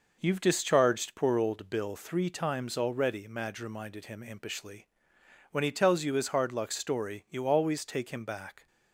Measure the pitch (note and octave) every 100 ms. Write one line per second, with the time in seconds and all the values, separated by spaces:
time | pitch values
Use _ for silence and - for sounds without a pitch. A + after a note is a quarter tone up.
0 | _ _ E3 F#3+ F#3 - - D3 B2+ A2+
1 | - - C3+ A#2+ A2 G#2+ G2 A2 G2+ G2+
2 | - E3+ F3+ F3+ D#3+ C3 B2 B2 A#2+ B2
3 | C3+ A2 G#2 A2+ A2 G#2 A#2 G#2+ G#2+ G#2
4 | - G#2+ A#2 G#2+ A2 - G#2 G2+ _ _
5 | _ _ _ - _ C#3+ C#3+ C#3 F#3+ F3
6 | D3+ C3+ B2 C#3 B2+ A#2+ G#2+ - - B2+
7 | G2+ G#2 _ B2+ B2+ D3+ D#3+ D3+ - C#3
8 | A#2+ B2 A2+ G2+ F#2+ - _ _ _